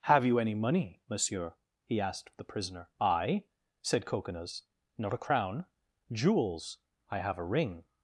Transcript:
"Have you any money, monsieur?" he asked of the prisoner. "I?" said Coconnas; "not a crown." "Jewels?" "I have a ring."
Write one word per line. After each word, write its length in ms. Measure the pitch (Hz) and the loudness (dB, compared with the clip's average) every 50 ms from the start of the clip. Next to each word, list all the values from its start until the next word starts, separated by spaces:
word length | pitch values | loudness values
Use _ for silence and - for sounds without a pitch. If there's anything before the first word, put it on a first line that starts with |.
| - | 6
"Have 200 | - 147 143 123 | 6 6 6 8
you 140 | 127 120 120 | 6 4 4
any 160 | 113 110 107 | 2 0 0
money, 440 | 107 110 120 156 190 135 90 - _ _ | 0 2 2 2 2 0 -2 -10 _ _
monsieur?" 460 | - 107 98 - - 104 92 85 85 - _ _ _ _ _ _ | -6 -2 -2 -2 -2 0 -4 -4 -6 -8 _ _ _ _ _ _
he 160 | _ 123 104 | _ -2 -2
asked 280 | 98 95 - - - - | 0 -2 -4 -8 -14 -16
of 80 | _ | _
the 60 | - 110 | -14 -14
prisoner. 460 | - - 110 95 90 92 90 85 _ _ _ | -8 -6 -6 -6 -6 -8 -12 -14 _ _ _
"I?" 440 | 110 98 87 82 87 113 185 208 - _ _ _ _ _ _ _ - | 2 4 4 2 2 0 0 -2 -2 _ _ _ _ _ _ _ -4
said 220 | - - 123 - | -2 0 0 0
Coconnas; 580 | - - 104 - - 90 85 85 87 - - _ _ _ _ _ _ _ | -2 -4 -4 -2 -6 -8 -8 -10 -10 -12 -14 _ _ _ _ _ _ _
"not 160 | - 110 101 123 | -6 -4 -4 -4
a 40 | |
crown." 480 | - - - 147 123 101 92 98 151 180 _ _ _ _ _ _ _ _ _ | -4 0 0 0 2 2 -2 -6 -8 -10 _ _ _ _ _ _ _ _ _
"Jewels?" 680 | 120 110 127 185 226 180 120 95 85 80 - - - _ _ _ _ _ _ _ | -6 2 2 4 4 4 2 0 -2 -6 -10 -12 -14 _ _ _ _ _ _ _
"I 80 | 104 | -6
have 200 | 98 92 101 98 | -4 -4 -4 -4
a 60 | - 85 | -4 -4
ring." 400 | 87 113 156 165 107 85 85 - _ _ _ | -2 0 0 0 -2 -6 -12 -16 _ _ _